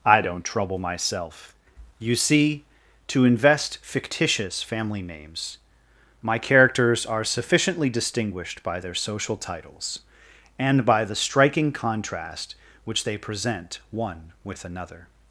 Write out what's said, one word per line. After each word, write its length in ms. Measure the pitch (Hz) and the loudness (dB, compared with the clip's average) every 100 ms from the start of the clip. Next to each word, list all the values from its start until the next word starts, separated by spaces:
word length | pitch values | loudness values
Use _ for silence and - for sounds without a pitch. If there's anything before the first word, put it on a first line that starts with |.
'I 160 | 110 107 | 8 6
don't 220 | 92 87 | 6 -4
trouble 360 | - 113 95 95 | -4 -4 -2 -4
myself, 720 | 90 87 - 98 82 - - _ _ - - _ | -6 -4 -4 -6 -8 -14 -20 _ _ -20 -20 _
you 160 | 113 | -2
see, 500 | 120 - 151 151 147 _ _ _ _ - | 0 2 4 4 -2 _ _ _ _ -2
to 160 | 139 | 4
invest 540 | 127 120 139 147 - - | 6 6 6 4 -2 -10
fictitious 800 | - 127 - - 156 - 95 - | -8 -8 -6 -2 0 0 -4 -8
family 400 | - 110 110 104 | -6 -4 -4 -6
names. 560 | 90 80 76 80 - - _ _ _ _ _ _ | -8 -12 -14 -14 -14 -16 _ _ _ _ _ _
My 160 | 113 113 | -4 -2
characters 680 | - 135 127 - 120 117 - | 4 8 8 6 2 2 -2
are 180 | 110 | -4
sufficiently 640 | 110 - - 170 - 175 143 | -2 -4 2 2 2 0 -2
distinguished 760 | 113 - 123 107 90 85 - | 0 -2 -2 -4 -6 -10 -8
by 160 | 92 90 | -6 -6
their 160 | 90 | -6
social 420 | 85 - 107 - 107 | -8 -6 -6 -6 -6
titles, 640 | - 85 69 - - - _ _ - - _ - | -6 -10 -12 -12 -10 -10 _ _ -20 -20 _ -2
and 260 | 135 139 113 | 4 4 6
by 180 | 110 | 4
the 120 | 104 107 | 2 -4
striking 560 | - 135 143 151 151 | 0 6 6 4 -2
contrast 840 | 135 117 107 101 90 82 80 - - - _ | -2 -4 -4 -6 -8 -8 -12 -14 -16 -20 _
which 200 | - 110 | -6 -4
they 140 | - 104 | -4 -6
present 600 | - 107 117 98 87 - _ | -8 -4 -2 -4 -8 -16 _
one 420 | 107 113 80 82 _ | -6 -6 -6 -16 _
with 200 | 101 92 | -14 -12
another. 440 | 90 90 87 85 90 _ _ | -10 -10 -12 -14 -20 _ _